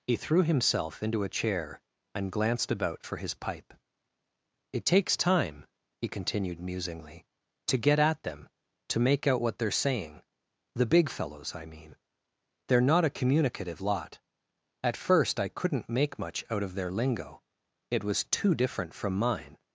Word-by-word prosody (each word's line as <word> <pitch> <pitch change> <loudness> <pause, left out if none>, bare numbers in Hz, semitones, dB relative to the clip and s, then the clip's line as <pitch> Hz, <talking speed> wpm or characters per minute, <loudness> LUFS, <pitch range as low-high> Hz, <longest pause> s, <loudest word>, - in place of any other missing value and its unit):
He 120 - +3
threw 165 +9 +3
himself 120 - +1
into 110 -1 0
a 95 - -3
chair 85 -10 -2 0.3
and 95 -1 -3
glanced 110 +4 0
about - - -2
for - - -6
his - - -4
pipe. - - -8 1.0
"It - - -2
takes 190 +1 +5
time," 155 - +2 0.3
he - - -2
continued 90 -4 -3
musingly, 85 -3 -7 0.4
"to 130 - +3
get 145 +4 +4
at 155 0 +3
them, - - -8 0.4
to - - +1
make 135 +4 +3
out 130 -3 +3
what 115 -2 -1
they're 110 -3 -1
saying 100 - -1 0.5
the 125 - +3
big 165 +4 +5
fellows, 75 - -6
I 80 -2 -9
mean. 80 -1 -17 0.7
They're 125 - +5
not 155 +8 +5
a 160 - +4
communicative 125 - 0
lot. 95 -4 -3 0.6
At - - 0
first - - +3
I - - 0
couldn't - - -3
make 135 +5 0
much 85 - -4
out 105 -2 -1
of 95 -2 -4
their 90 -2 -3
lingo 120 +3 -2 0.5
it 120 -4 0
was 105 -1 +1
too 195 -4 +2
different 120 - -2
from 100 -2 -3
mine! 100 -9 -1
110 Hz, 165 wpm, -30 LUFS, 90-130 Hz, 1.0 s, takes